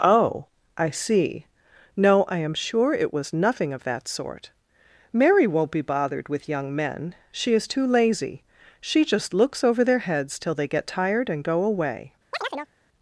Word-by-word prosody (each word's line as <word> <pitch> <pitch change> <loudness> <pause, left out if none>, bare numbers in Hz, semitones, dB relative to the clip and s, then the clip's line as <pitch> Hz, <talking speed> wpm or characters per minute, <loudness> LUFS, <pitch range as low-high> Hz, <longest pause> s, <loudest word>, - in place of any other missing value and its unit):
"Oh! - - +4 0.3
I 165 0 +1
see. 170 0 0 0.5
No, 195 0 +6
I 185 - -4
am 155 -1 -3
sure 235 - +1
it - - -1
was 145 0 -5
nothing 180 - 0
of 130 -2 -9
that - - -5
sort. - - -8 0.6
Mary 330 +11 +6
won't 155 -2 0
be 160 - -2
bothered 140 -1 -3
with 145 0 -5
young 140 -2 -4
men. 150 +3 -5 0.2
She 240 - -2
is 215 -1 +2
too 270 -1 -1
lazy; 235 -4 +1 0.4
she 315 -1 +3
just 210 - -1
looks 240 +9 +2
over 245 -1 +4
their 255 0 +4
heads 155 - -3
till 165 - -3
they 145 -2 -3
get 150 0 -2
tired 205 +7 -1
and 155 -6 -4
go 165 +2 0
away. 160 - -3
175 Hz, 170 wpm, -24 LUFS, 150-230 Hz, 0.6 s, No